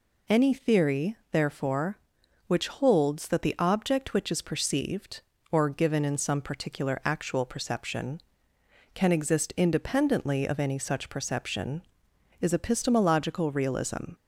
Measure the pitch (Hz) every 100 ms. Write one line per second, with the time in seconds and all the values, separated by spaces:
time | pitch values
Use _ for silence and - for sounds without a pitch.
0 | _ _ _ 220 269 254 - 214 151 139
1 | 170 226 _ 160 147 - 143 135 165 214
2 | _ _ _ _ _ 175 - - 269 180
3 | 143 151 - 170 160 - 175 214 - 269
4 | - 202 - 165 - 156 - 143 - 185
5 | - - _ _ _ 160 151 139 160 151
6 | 147 143 - 143 - 143 - - 135 131
7 | - 131 - 135 123 - - 120 - 117
8 | 120 151 _ _ _ _ _ _ _ -
9 | 185 170 147 156 - - 175 156 - 262
10 | 294 220 - 139 139 147 143 135 - 139
11 | - 135 - 120 - - 95 156 _ _
12 | _ _ _ _ 175 170 - 233 - 233
13 | 185 160 151 - 156 139 135 127 - -
14 | - -